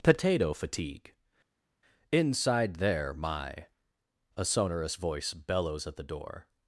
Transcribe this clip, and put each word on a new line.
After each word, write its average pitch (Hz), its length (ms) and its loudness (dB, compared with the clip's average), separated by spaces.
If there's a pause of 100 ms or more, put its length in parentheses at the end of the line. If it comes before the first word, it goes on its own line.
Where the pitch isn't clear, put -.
"Potato 165 480 4
fatigue, - 600 -6 (1000)
inside 127 640 2
there, 80 380 0
my!" 76 540 -6 (680)
a 95 80 -2
sonorous 85 500 0
voice 78 380 -4
bellows 82 520 -2
at 78 120 -10
the 80 60 -12
door. 73 440 -12 (200)